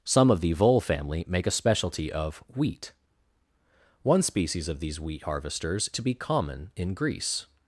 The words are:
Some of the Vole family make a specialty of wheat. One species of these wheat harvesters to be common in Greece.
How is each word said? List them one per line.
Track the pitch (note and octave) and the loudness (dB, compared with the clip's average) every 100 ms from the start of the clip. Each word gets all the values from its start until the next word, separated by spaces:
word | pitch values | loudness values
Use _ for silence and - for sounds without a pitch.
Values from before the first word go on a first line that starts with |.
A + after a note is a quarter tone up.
Some | - C3 C3 | 4 6 6
of | F#2+ | 6
the | E2+ | 2
Vole | D#2+ A2 B2+ | 4 6 6
family | - D2 C#2+ D#2+ E2+ | 2 -2 -2 -4 -2
make | F2+ | -2
a | G2 | 0
specialty | - A2+ G#2+ F2 - D#2 | 0 2 2 0 -4 -4
of | D#2+ D#2 - - | -4 -4 -6 -12
wheat. | B2 C#3+ - - _ _ _ _ _ _ _ _ _ _ _ | -4 -4 -4 -16 _ _ _ _ _ _ _ _ _ _ _
One | B2+ F#3 | 2 2
species | - G#2 E2 F2 E2 | 2 0 -2 -2 -4
of | C#2+ | -4
these | D#2 D2+ | -6 -6
wheat | D#2+ D#2 | -8 -6
harvesters | - D2 D2 - E2 G2 - - | -6 -6 -6 -6 -4 -4 -4 -4
to | |
be | B2 | -4
common | B2 - D#3 D2+ C2+ F2+ | -4 -2 -2 -2 -8 -12
in | - F#2 | -6 -6
Greece. | F#2+ D3+ - - - - _ | -2 -4 -4 -6 -6 -10 _